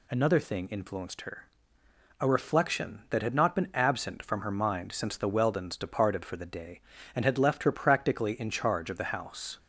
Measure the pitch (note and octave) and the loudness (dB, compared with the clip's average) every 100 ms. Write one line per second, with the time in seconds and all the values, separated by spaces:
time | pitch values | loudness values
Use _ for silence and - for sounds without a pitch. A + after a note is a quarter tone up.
0 | _ B2 D3 E3 - G2 F#2 G#2 F#2 G2 | _ 0 4 4 2 -6 -4 -6 -6 -8
1 | F2+ - - - - _ _ _ _ _ | -8 -10 -12 -12 -18 _ _ _ _ _
2 | _ _ C3+ C3 - D3+ F3 - F#2 F#2+ | _ _ 2 2 4 2 2 -2 -4 -8
3 | - A2+ A2 C#3 E3+ F#3+ F#3 C3 C3 B2 | -4 0 0 4 4 2 0 2 2 2
4 | - F2+ - G#2 G#2 G2 G#2+ F2+ F#2+ - | -6 -10 -4 -4 -2 0 0 0 -6 -6
5 | A2 - G#2 G#2+ A2+ G2 F2+ - F#2 - | -6 -2 0 2 2 0 -6 -8 -8 2
6 | A2 F#2+ - F2 F2 F2 E2 F2+ _ - | 2 2 -6 -10 -8 -10 -12 -16 _ -20
7 | - C3+ C3 C3 C#3 - D3+ - - C#3 | -8 0 2 4 2 4 0 2 4 4
8 | - - A2 A2 A2 - A#2 F2+ E2 F2+ | 4 0 -2 -2 -4 0 0 0 -4 -6
9 | F2+ G2 - - - - | -4 -6 -8 -12 -12 -14